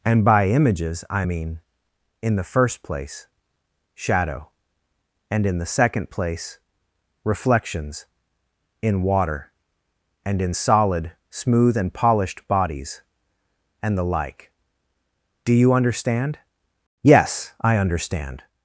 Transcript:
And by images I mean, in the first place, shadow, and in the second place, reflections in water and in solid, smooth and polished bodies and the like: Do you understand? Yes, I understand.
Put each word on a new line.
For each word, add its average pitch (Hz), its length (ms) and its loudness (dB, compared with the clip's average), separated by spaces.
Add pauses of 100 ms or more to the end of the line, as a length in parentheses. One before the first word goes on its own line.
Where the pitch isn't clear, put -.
And 113 220 4
by 104 220 6
images 92 640 0
I 98 160 -4
mean, 82 380 -6 (600)
in 110 140 0
the 92 60 -4
first - 400 -2
place, - 440 -10 (680)
shadow, 85 560 -2 (800)
and 107 140 0
in 90 140 0
the 85 80 -4
second - 420 -2
place, - 500 -8 (680)
reflections 104 840 -2 (760)
in 101 220 0
water 90 480 -2 (760)
and 98 160 -2
in 90 140 -2
solid, 92 600 0 (180)
smooth 120 460 2
and 92 160 -2
polished 110 540 0
bodies 80 560 -4 (800)
and 107 140 -2
the 90 80 -2
like: 78 460 -6 (920)
Do 120 80 0
you 123 200 4
understand? 123 640 -2 (640)
Yes, - 580 4
I 113 160 0
understand. 82 680 -4 (220)